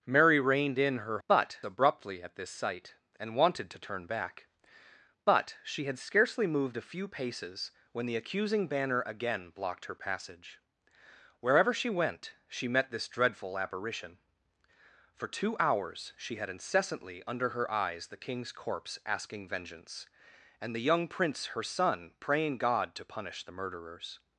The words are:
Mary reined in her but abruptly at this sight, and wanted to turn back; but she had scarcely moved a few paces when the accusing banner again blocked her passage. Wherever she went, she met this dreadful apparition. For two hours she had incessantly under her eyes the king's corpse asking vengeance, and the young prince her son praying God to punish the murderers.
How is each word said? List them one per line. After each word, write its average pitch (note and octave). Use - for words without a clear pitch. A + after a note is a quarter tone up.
Mary D3+
reined C3+
in C#3
her G#2+
but -
abruptly G2
at F2
this F#2+
sight, -
and A2
wanted C#3+
to -
turn F#2
back; G2+
but -
she -
had C3+
scarcely A3+
moved C#3
a -
few F#3+
paces A#2
when A#2+
the A#2
accusing G3+
banner C3+
again G#2+
blocked F2+
her F#2+
passage. F2+
Wherever E3
she A#3+
went, D#3+
she -
met B2+
this A2+
dreadful G#2
apparition. F#2+
For -
two -
hours G#2
she -
had G#2
incessantly F#2
under A#2+
her A#2+
eyes F2+
the G#2
king's B2
corpse -
asking G2+
vengeance, F2
and A2+
the A#2
young D#3+
prince -
her A2
son F#2
praying D3
God A2
to F#2+
punish -
the F2+
murderers. F2+